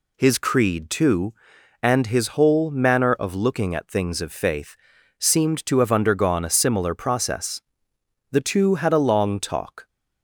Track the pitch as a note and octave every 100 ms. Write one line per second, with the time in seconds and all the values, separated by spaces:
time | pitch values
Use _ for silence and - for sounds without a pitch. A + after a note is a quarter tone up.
0 | _ _ C3 B2 - C3+ G#2 E2 D#2 -
1 | D#3 F#2 G2+ _ _ _ _ _ A#2+ C3
2 | A2+ B2 A2+ - D3+ D#3 D#3+ C#3 B2+ B2+
3 | B2 - G2 F#2+ A#2 B2+ F#2+ E2 - G2+
4 | F2 D#2+ D#2+ - F#2+ D2+ C#2+ - _ _
5 | _ _ - E3 D#3 D#3 - C3 A#2 A2
6 | G#2 G2 G2 E2+ E2+ - C3+ G#2+ F2 E2
7 | - B2 - C2+ - - _ _ _ _
8 | _ _ _ C#3 - G3+ G3 F#3 E3+ D#3
9 | C3+ G#2+ G2+ G2+ - C#2 - - - _
10 | _ _